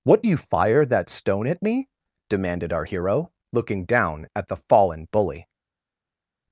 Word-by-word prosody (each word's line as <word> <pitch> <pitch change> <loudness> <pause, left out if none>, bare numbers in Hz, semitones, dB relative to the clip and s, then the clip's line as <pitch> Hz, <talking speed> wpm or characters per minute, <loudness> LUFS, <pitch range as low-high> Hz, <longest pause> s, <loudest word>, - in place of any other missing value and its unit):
"What 220 +2 +6
you 190 -7 +4
fire 135 +2 +3
that 120 - 0
stone 100 +4 -1
at 175 +4 -3
me?" 250 +6 -1 0.4
demanded 90 -4 -2
our - - -1
hero, 100 - -2 0.2
looking 105 -6 -2
down 85 -10 +1
at - - -5
the - - -6
fallen 85 -4 +3
bully. 105 -4 -1
105 Hz, 145 wpm, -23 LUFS, 90-150 Hz, 0.4 s, What